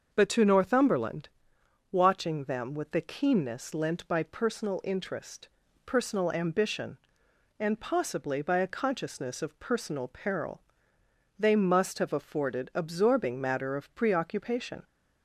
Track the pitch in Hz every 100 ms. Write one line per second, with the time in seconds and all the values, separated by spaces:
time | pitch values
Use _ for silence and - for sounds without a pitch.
0 | _ - 202 - 208 196 185 254 277 151
1 | 110 151 - _ _ _ _ _ _ 185
2 | 185 190 175 156 135 127 120 147 151 170
3 | - - 277 233 131 117 - 156 156 170
4 | - 170 160 - 226 - 208 190 - 190
5 | - 117 - - - _ _ _ - 254
6 | - 208 175 165 170 165 214 - 117 135
7 | _ _ _ _ _ _ 214 214 - 349
8 | - 165 147 139 147 180 185 - 269 269
9 | 156 - 127 - 156 _ - 233 - 147
10 | 127 - 202 190 131 - _ _ _ _
11 | _ _ _ - 214 214 185 180 185 -
12 | 175 147 - 151 139 120 127 180 160 170
13 | 214 262 135 127 131 131 135 139 - -
14 | 233 180 165 202 - 240 - - - _
15 | _ _